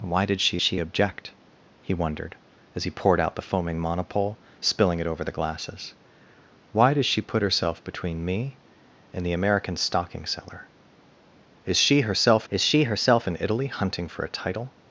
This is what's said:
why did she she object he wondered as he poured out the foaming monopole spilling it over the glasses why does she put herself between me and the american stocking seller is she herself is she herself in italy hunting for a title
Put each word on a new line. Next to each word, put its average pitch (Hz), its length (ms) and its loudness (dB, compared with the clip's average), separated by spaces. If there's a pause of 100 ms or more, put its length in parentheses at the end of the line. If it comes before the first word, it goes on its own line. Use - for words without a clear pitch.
why 92 240 2
did 98 160 0
she 87 200 0
she - 180 0
object 98 520 0 (480)
he - 140 -4
wondered 82 420 -2 (400)
as 90 80 -4
he 92 60 -4
poured 87 320 4
out 82 160 -2
the - 100 -10
foaming 85 320 -2
monopole 90 600 -2 (180)
spilling 90 380 2
it 82 80 -4
over 80 180 -4
the 80 120 -6
glasses 82 580 -6 (760)
why 127 240 4
does 135 100 2
she - 160 0
put 104 220 0
herself 90 400 0
between 82 420 -6
me 110 320 -4 (560)
and 90 100 -4
the 87 80 0
american 95 440 2
stocking 85 500 -2
seller - 440 -10 (960)
is 92 120 0
she 143 240 4
herself 110 480 4
is 101 120 0
she 151 220 4
herself 117 440 2
in 85 140 -2
italy 110 260 0
hunting 95 420 -4
for - 160 -6
a 78 60 -8
title 107 420 -6 (180)